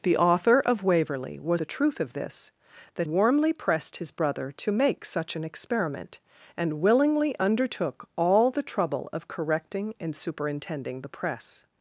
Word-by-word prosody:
The 175 -3 +4
Author 175 +9 +6
of 240 -6 +1
Waverley 155 -8 +1
was 170 +2 0
the 160 -2 -3
truth 290 - -1
of - - -4
this, - - -8 0.4
that 170 -4 -2
warmly 230 - +4
pressed 160 - -1
his 170 -4 -8
brother 140 -4 -2
to 180 - -3
make 260 +6 +2
such 165 -2 -4
an 160 -1 -5
experiment, 160 - -4 0.4
and 160 -3 -2
willingly 290 - +4
undertook 200 - 0
all 200 +9 +5
the 285 +2 -2
trouble 195 -10 -2
of 160 +1 -7
correcting 165 +6 -3
and 165 -4 -5
superintending 150 -3 -6
the 140 - -10
press. - - -7
175 Hz, 160 wpm, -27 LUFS, 155-230 Hz, 0.4 s, Author